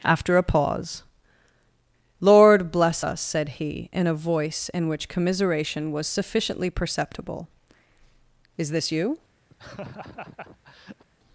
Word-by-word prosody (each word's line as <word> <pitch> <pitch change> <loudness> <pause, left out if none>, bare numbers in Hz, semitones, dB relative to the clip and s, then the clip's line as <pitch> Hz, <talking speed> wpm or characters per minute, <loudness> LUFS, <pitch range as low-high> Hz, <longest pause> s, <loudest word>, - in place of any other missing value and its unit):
After 165 +2 +2
a 180 - +5
pause, 150 -5 -2 1.2
"Lord 205 -2 +8
bless 170 -1 +1
us!" - - -5
said 155 -3 -3
he, 150 -1 -8
in 180 -2 -2
a 165 - +1
voice 155 -1 -3
in 165 -2 -2
which 155 -1 -6
commiseration 175 -5 -2
was 150 +1 -5
sufficiently 200 -2 -3
perceptible, 170 -5 -7 1.1
"is 165 -3 -4
this 165 +1 -2
you?" 205 - -3
165 Hz, 105 wpm, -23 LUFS, 155-185 Hz, 1.2 s, Lord